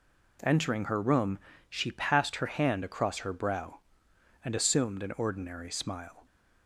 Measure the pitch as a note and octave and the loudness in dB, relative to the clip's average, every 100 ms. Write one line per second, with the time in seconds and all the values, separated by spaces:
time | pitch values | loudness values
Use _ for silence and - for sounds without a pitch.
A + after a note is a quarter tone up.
0 | _ _ _ - - D#3 D#3 A2 G2 G#2+ | _ _ _ -4 2 4 4 -2 0 0
1 | G#2+ C#3+ G2+ F#2+ - - _ - A#2 - | 4 4 4 -2 -8 -20 _ -6 -6 -4
2 | - D3 - - C3 - D3 G2 F#2+ - | 2 4 2 -4 -4 2 2 2 -4 0
3 | G#2+ - G2 F2+ G2+ F#2+ D#2+ - _ _ | 0 0 -6 -2 0 0 -4 -14 _ _
4 | _ _ _ _ B2+ A2 - D3+ A#2 G2 | _ _ _ _ -4 0 4 4 2 -2
5 | G2 - A2+ G2 F2+ F2 E2+ - - F2+ | -6 -2 -2 -2 -6 -8 -8 -6 -6 -8
6 | E2+ - - _ _ _ | -12 -18 -20 _ _ _